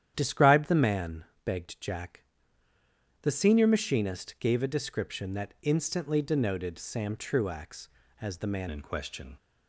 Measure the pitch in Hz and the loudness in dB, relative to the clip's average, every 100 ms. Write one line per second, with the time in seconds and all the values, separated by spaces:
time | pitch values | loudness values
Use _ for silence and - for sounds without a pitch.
0 | _ - 143 - 143 147 147 165 120 98 | _ -4 -4 6 8 8 6 4 4 2
1 | 85 80 - _ - 92 82 - - 87 | -4 -10 -14 _ -6 -6 -6 -10 -8 -6
2 | 85 - _ _ _ _ _ _ _ _ | -8 -16 _ _ _ _ _ _ _ _
3 | _ _ 151 - 202 226 220 214 - 123 | _ _ -4 2 4 6 6 4 2 0
4 | 101 90 - - 120 120 131 143 - - | 0 -6 -12 -4 0 0 0 -4 -4 -6
5 | 98 - 95 101 101 _ 151 160 - 180 | -6 -6 -6 -6 -8 _ 0 0 0 -6
6 | 143 151 143 151 110 95 90 82 - 120 | 0 -2 0 0 0 0 -4 -8 -8 -4
7 | 104 107 - 135 98 78 78 - - _ | -4 -6 -2 0 0 -4 -12 -18 -20 _
8 | _ _ 107 87 104 98 90 73 71 76 | _ _ -8 -6 -4 -4 -4 -8 -6 -8
9 | 71 - 67 67 _ _ | -8 -12 -14 -18 _ _